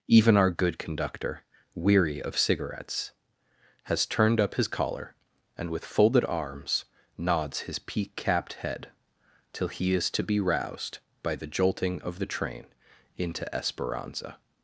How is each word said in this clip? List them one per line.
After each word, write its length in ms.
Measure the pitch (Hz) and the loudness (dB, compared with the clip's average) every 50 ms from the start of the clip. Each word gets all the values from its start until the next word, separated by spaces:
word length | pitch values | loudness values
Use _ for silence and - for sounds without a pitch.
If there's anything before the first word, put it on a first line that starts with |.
| _ | _
Even 280 | - 113 113 110 117 104 | 8 8 8 10 8 6
our 140 | 101 95 92 | 6 6 4
good 300 | 87 - 92 87 85 - | 2 2 0 0 0 -2
conductor, 640 | - - 78 73 76 73 - - - 64 - - _ _ _ _ _ _ _ | -6 -6 -4 -4 -4 -6 -6 -6 -6 -6 -6 -8 _ _ _ _ _ _ _
weary 460 | 87 82 98 101 98 87 78 73 71 | -2 2 4 6 6 4 2 -2 -6
of 160 | - 80 - | -6 -4 -2
cigarettes, 720 | - - - 92 73 - 71 - - - - - - - - _ _ _ _ _ _ _ _ _ _ _ _ _ _ _ | -2 2 2 0 0 0 -8 -8 -12 -12 -8 -8 -8 -8 -10 _ _ _ _ _ _ _ _ _ _ _ _ _ _ _
has 220 | - 87 - - | -2 -2 -2 0
turned 340 | - - - 110 110 117 110 | -2 4 4 4 6 6 4
up 160 | 104 98 - | 2 0 0
his 120 | - 113 | -2 -2
collar, 460 | - - - 78 67 - - - - _ _ _ _ _ _ _ _ _ | -2 0 -2 -2 -2 -2 -6 -8 -12 _ _ _ _ _ _ _ _ _
and 120 | - 87 85 | -8 -6 -4
with 160 | 85 82 - | -4 -6 -8
folded 400 | - - - 104 113 123 127 - | -2 4 6 6 6 6 4 2
arms 600 | - 87 82 76 69 67 69 76 - - - - _ _ _ _ _ _ | 2 -2 -4 -4 -6 -8 -12 -8 -6 -6 -6 -6 _ _ _ _ _ _
nods 440 | - 85 90 87 80 76 71 - - | -4 0 2 2 2 0 -2 -6 -8
his 180 | - - 82 - | -8 -8 -10 -10
peak 360 | _ - - 107 101 - _ | _ -4 -4 -4 -4 -4 _
capped 380 | - - - 90 87 - - - | -4 0 2 2 2 0 -4 -10
head 360 | - - 76 - - - - _ _ _ _ _ _ _ _ _ _ _ _ - | -8 -6 -6 -6 -8 -10 -16 _ _ _ _ _ _ _ _ _ _ _ _ -6
till 140 | - 92 | -4 -4
he 260 | 87 - - 92 92 92 | -4 -2 -2 0 2 2
is 160 | 90 - - | 2 0 -2
to 140 | - - 95 | -2 -2 -2
be 160 | 98 104 104 | 0 0 2
roused 600 | 95 90 82 71 60 50 50 - - - - - _ _ _ _ - | 2 2 0 0 -2 -6 -8 -10 -12 -12 -12 -16 _ _ _ _ -4
by 120 | 82 78 | -4 -4
the 120 | 73 80 | -4 -6
jolting 540 | 78 - - 92 95 92 - 98 92 90 - | -6 0 2 2 2 2 2 -2 -2 -2 -4
of 180 | - 90 87 92 | -6 -8 -4 -4
the 80 | 95 | -6
train 380 | - - - 85 67 58 58 - _ _ _ _ _ - _ _ _ _ - | -4 -2 -4 -4 -4 -6 -10 -14 _ _ _ _ _ -20 _ _ _ _ -4
into 340 | 90 85 80 - - - - | -4 -4 -4 -6 -8 -6 -6
Esperanza. 840 | 65 - - - - 69 60 60 57 50 - - - - - - _ _ _ _ _ | -6 -6 -6 -6 -4 -6 -4 -4 -6 -8 -8 -10 -10 -12 -12 -14 _ _ _ _ _